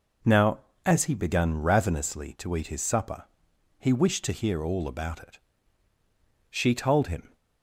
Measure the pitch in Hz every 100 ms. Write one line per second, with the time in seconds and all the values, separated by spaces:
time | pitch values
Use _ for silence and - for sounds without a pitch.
0 | _ _ 113 107 107 - _ _ - 160
1 | - 123 87 87 82 78 80 104 104 80
2 | 69 - 73 - 87 85 78 76 - -
3 | - - - _ _ _ _ _ 131 123
4 | 185 - - - 110 85 78 95 73 69
5 | 82 80 - - _ _ _ _ _ _
6 | _ _ _ _ _ - 123 120 131 147
7 | 127 80 - _ _ _